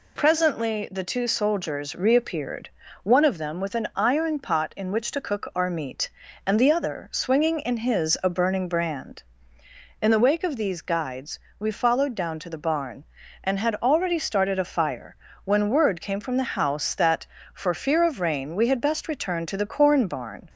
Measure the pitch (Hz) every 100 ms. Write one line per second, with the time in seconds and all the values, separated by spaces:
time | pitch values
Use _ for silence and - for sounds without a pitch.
0 | _ - 294 320 320 233 226 214 202 190
1 | 185 247 240 - 214 202 165 143 143 -
2 | 196 240 - 165 135 73 - _ - -
3 | 190 254 302 170 151 170 196 233 220 -
4 | 220 294 320 302 - 160 156 - 185 208
5 | 220 185 - 208 - 180 180 170 139 -
6 | - - - - - 214 262 330 175 143
7 | - - - 269 311 330 - 233 233 214
8 | 156 - 185 175 185 190 180 170 170 139
9 | - - - - - - - - - _
10 | 220 220 247 330 359 247 202 175 - 170
11 | 143 127 143 - - - 214 208 240 254
12 | 285 208 170 160 170 160 165 151 135 117
13 | - - - - 185 196 226 - 247 311
14 | 359 339 - 202 190 190 180 - 156 127
15 | 87 - - - - 208 208 269 294 175
16 | - 202 233 254 254 208 147 147 - -
17 | 170 160 - - - - 190 165 269 320
18 | 339 240 175 143 135 175 233 262 285 311
19 | - - - 170 170 196 202 - 294 294
20 | 190 135 117 101 -